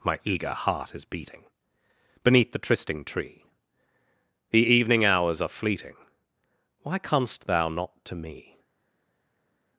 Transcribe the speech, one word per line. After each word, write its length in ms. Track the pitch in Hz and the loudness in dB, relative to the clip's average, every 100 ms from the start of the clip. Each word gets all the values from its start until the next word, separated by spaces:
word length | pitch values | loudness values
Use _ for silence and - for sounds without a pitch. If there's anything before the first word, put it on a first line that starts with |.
My 160 | 92 80 | -2 -4
eager 280 | - 90 73 | -4 -4 -4
heart 440 | - - 82 67 | -2 -2 -2 -6
is 100 | 71 | -14
beating 380 | - 87 73 - _ _ _ _ _ _ _ _ | -10 -10 -10 -18 _ _ _ _ _ _ _ _
Beneath 280 | - 127 117 | 6 6 4
the 80 | - | -4
trysting 440 | - 120 - 76 | 0 0 0 -8
tree, 420 | 71 92 69 - _ _ _ _ _ _ _ _ _ _ _ | -6 -6 -6 -14 _ _ _ _ _ _ _ _ _ _ _
The 80 | 113 | 4
evening 440 | 113 120 113 117 | 6 4 4 4
hours 360 | 107 92 87 80 | 4 2 2 0
are 80 | 82 | -4
fleeting, 460 | - 107 98 - - - _ _ _ _ _ _ _ | -4 -4 -4 -8 -20 -20 _ _ _ _ _ _ _
Why 160 | 147 185 | -8 -8
com'st 460 | - 143 123 - | -2 -2 0 -6
thou 240 | - 87 80 | -2 0 0
not 220 | 82 92 _ | -4 -8 _
to 100 | - | -12
me? 420 | 87 80 71 - _ _ _ _ _ _ _ _ _ _ _ _ | -10 -10 -14 -20 _ _ _ _ _ _ _ _ _ _ _ _